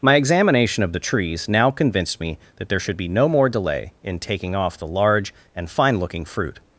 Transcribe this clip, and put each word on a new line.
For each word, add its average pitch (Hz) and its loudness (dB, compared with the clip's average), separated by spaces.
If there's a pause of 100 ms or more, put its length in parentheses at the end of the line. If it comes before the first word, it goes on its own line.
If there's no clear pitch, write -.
My 139 6
examination 147 4
of 87 -2
the 90 -4
trees 85 -4
now 110 4
convinced 113 0
me 82 -6 (160)
that 107 -10
there 95 0
should 95 -4
be 92 -6
no 110 2
more 139 2
delay 82 -4 (100)
in 92 -6
taking 92 -4
off 92 -2
the 82 -10
large 101 0 (200)
and 87 -8
fine 135 2
looking 85 -6
fruit. 80 -8 (180)